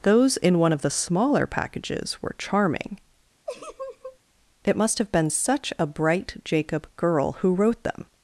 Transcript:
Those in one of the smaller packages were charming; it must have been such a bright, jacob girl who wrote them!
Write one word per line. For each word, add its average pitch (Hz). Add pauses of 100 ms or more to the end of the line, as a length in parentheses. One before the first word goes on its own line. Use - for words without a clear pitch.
Those 240
in 180
one 165
of 147
the 147
smaller 190
packages -
were -
charming; 196 (1600)
it -
must 220
have 214
been 156
such -
a 165
bright, 160
jacob 156 (120)
girl 165
who 185
wrote 214
them! - (180)